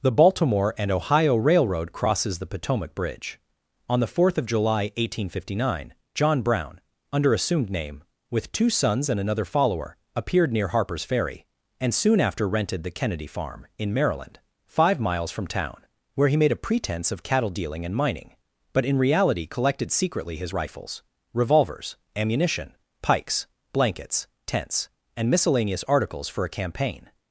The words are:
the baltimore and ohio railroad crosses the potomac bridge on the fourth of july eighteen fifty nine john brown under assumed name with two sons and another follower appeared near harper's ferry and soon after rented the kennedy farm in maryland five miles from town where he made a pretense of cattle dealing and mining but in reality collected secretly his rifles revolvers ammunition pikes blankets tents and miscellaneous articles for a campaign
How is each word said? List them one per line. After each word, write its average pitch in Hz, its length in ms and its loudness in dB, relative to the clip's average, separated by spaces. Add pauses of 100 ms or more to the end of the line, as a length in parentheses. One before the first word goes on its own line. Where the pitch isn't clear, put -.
the 131 80 4
baltimore 117 680 4
and 101 100 0
ohio 143 460 4
railroad 113 560 2
crosses 101 480 -2
the 90 80 -8
potomac 98 480 -4
bridge - 440 -6 (480)
on 123 120 2
the 120 80 2
fourth 175 320 2
of 123 80 -4
july 107 500 2
eighteen 110 320 -2
fifty - 320 -6
nine 80 320 -4 (220)
john 147 260 2
brown 92 400 -2 (320)
under 143 220 4
assumed 127 340 0
name 76 340 -6 (280)
with 117 200 -2
two 233 200 2
sons 127 380 0
and 110 100 0
another 101 260 -2
follower 104 520 0 (180)
appeared 170 360 2
near 104 180 0
harper's 92 360 0
ferry 87 400 -4 (340)
and 123 140 0
soon 220 260 4
after 104 300 0
rented 98 320 -2
the 87 80 -6
kennedy 85 380 -4
farm 73 400 -8 (100)
in 104 160 -2
maryland 107 460 -2 (260)
five 170 340 2
miles 87 300 0
from 104 160 -6
town 82 400 -6 (300)
where 139 140 2
he 143 80 2
made 151 140 4
a - 140 -4
pretense 90 460 -2
of 101 100 -6
cattle 123 300 0
dealing 85 340 -6
and 90 100 -4
mining 127 400 -4 (380)
but 127 140 2
in 139 100 2
reality 131 480 2
collected 123 460 -2
secretly 85 440 -2
his 87 200 -6
rifles - 500 -6 (300)
revolvers 120 640 0 (180)
ammunition 110 600 -2 (240)
pikes - 460 -2 (260)
blankets 110 560 -2 (160)
tents - 460 -4 (260)
and 117 140 0
miscellaneous 123 540 0
articles 113 440 -2
for 95 160 -2
a 87 80 -6
campaign 101 560 -6 (220)